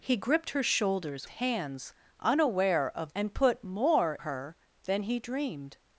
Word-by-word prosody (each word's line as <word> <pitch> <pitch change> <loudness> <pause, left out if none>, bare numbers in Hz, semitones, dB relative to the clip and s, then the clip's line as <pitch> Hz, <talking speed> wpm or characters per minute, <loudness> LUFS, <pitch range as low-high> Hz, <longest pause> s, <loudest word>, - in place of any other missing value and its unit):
He 255 -2 +2
gripped 320 +10 +1
her 280 -2 0
shoulders 190 - +1
hands 190 - -3 0.3
unaware 195 - +3
of 160 -3 -6
and 205 0 -2
put 260 -5 +3
more 195 - +2
her 145 +1 -7 0.3
than 195 +2 0
he 240 +4 -1
dreamed. 240 - -6
200 Hz, 140 wpm, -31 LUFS, 155-250 Hz, 0.3 s, unaware